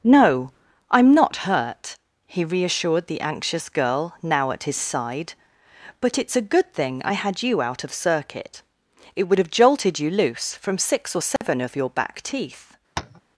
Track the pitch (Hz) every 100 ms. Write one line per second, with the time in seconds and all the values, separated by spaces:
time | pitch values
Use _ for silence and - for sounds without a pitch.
0 | 226 277 214 127 131 _ _ _ _ 247
1 | 254 302 285 - 190 175 117 - - -
2 | _ _ _ 180 160 180 180 - 170 160
3 | 170 156 151 151 - 165 - - 127 131
4 | 170 - 165 147 135 127 - 135 - 139
5 | 117 131 170 - _ _ _ _ - _
6 | 247 269 - 254 208 339 - - 131 131
7 | - 196 202 180 247 202 120 127 143 -
8 | 180 156 139 - - - _ _ _ _
9 | - - 185 190 165 - 240 285 190 151
10 | 151 196 151 117 - - - 190 - 269
11 | - 175 - - - 127 123 139 131 -
12 | - - - 269 147 - - _ _ -
13 | - - _